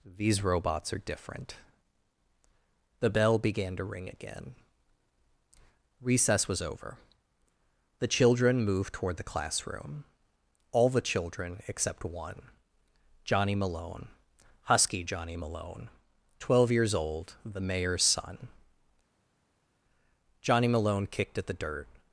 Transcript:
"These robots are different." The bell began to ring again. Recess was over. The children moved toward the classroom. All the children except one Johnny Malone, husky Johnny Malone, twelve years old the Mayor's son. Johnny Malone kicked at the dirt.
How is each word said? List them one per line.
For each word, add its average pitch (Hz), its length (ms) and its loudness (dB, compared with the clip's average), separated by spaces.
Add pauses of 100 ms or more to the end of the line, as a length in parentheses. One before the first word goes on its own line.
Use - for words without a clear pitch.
"These 101 360 2
robots 85 520 0
are - 40 -4
different." - 600 -10 (1400)
The 117 100 2
bell 110 260 4
began 104 380 -2
to 95 80 -6
ring 95 260 -8
again. - 460 -14 (1400)
Recess 123 480 4
was 92 140 -2
over. - 360 -8 (1000)
The 123 80 -2
children 123 580 6
moved 98 280 0
toward 90 240 -4
the - 140 -10
classroom. 143 760 -6 (680)
All 120 180 6
the 127 120 2
children 87 680 -6
except - 360 -4
one 82 460 -10 (760)
Johnny 101 300 2
Malone, 87 560 -4 (520)
husky 107 420 2
Johnny 85 340 -6
Malone, 82 520 -10 (500)
twelve 123 320 4
years 113 240 4
old 78 400 -4 (100)
the 98 160 -8
Mayor's 92 420 0
son. - 440 0 (2000)
Johnny 120 260 4
Malone 104 380 2
kicked - 320 -4
at 98 80 -6
the 95 80 -6
dirt. 76 340 -8 (240)